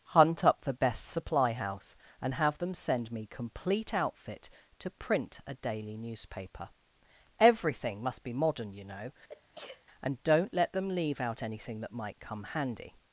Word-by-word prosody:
"Hunt 165 0 +7
up - - +6
the 135 - -2
best 125 -1 +2
supply 140 -7 +2
house 100 -4 -6 0.3
and 130 - -2
have 150 +3 +2
them 175 +1 -3
send 120 -9 -1
me 110 -2 -6
complete 180 - -3
outfit - - -3 0.3
to - - -3
print - - -1
a - - -8
daily 110 0 -5
newspaper. 110 -4 -9 0.7
Everything 160 - +5
must 130 0 -3
be 125 - -6
modern, 130 -6 0
you 100 0 -14
know, 100 +1 -10 0.9
and 130 0 -4
don't 160 +4 +5
let 175 -1 +3
them 190 0 -2
leave 165 -7 -1
out 120 0 -2
anything 110 0 -7
that 115 - -8
might 110 -4 -8
come 105 -2 -9
handy. 130 -1 -5
125 Hz, 160 wpm, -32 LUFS, 110-160 Hz, 0.9 s, Hunt